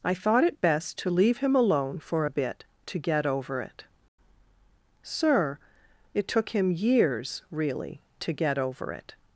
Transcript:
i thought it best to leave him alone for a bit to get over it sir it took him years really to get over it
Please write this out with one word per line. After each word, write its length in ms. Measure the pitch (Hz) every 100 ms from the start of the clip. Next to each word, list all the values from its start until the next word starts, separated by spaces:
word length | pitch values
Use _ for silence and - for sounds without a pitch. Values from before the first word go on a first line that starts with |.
i 100 | 175
thought 300 | 180 214 233
it 180 | 339 -
best 360 | 170 156 - -
to 100 | 185
leave 280 | 175 214 240
him 180 | 269
alone 440 | 269 233 147 135 151
for 280 | - 165
a 60 | 147
bit 360 | 147 127 - - _ -
to 120 | 170
get 280 | 165 151 147
over 340 | 135 131 135
it 240 | 107 - - _ _ _ _ _ _ _ _ _ _ _
sir 560 | - - 311 254 147 143 _ _ _ _ _
it 120 | 208 202
took 240 | 233 226
him 200 | 214 185
years 720 | 170 220 254 160 117 123 - _
really 500 | 151 151 123 73 - _ _
to 120 | -
get 240 | 156 156 139
over 360 | 131 127 -
it 240 | 76 - - _